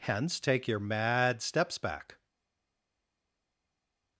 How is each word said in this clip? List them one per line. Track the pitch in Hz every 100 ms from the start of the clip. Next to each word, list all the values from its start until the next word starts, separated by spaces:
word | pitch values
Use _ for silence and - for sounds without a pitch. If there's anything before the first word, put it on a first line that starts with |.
Hence, | - 104 160 -
take | - 127 -
your | 107
mad | 101 107 113 123 123 120
steps | - 156 175 -
back. | 101 76 - - _ _ _ _ _ _ _ _ _ _ _ _ _ _ _ _ _ _ _